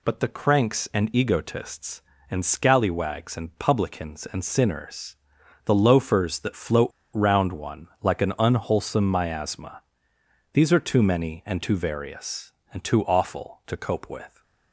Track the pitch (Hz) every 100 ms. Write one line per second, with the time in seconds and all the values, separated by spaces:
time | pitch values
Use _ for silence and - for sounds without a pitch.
0 | - - - - - 143 113 - - 104
1 | 107 120 127 87 - - - - - -
2 | _ _ _ 92 90 - - 131 104 85
3 | 78 76 - - 82 _ - 131 85 -
4 | 78 71 - 98 - - 117 76 76 -
5 | - _ _ _ _ _ - 101 110 135
6 | - 101 87 - - - - 117 117 _
7 | _ 110 104 101 92 80 73 71 80 _
8 | 98 90 98 - 113 123 - 107 - 110
9 | 98 92 87 78 76 - 78 - _ _
10 | _ _ _ _ _ - 151 170 - 131
11 | 101 87 82 82 - 90 - 98 82 73
12 | 71 - - - - _ _ 95 - 117
13 | 98 92 - 71 - - - 104 - 90
14 | - 73 - _ _ _ _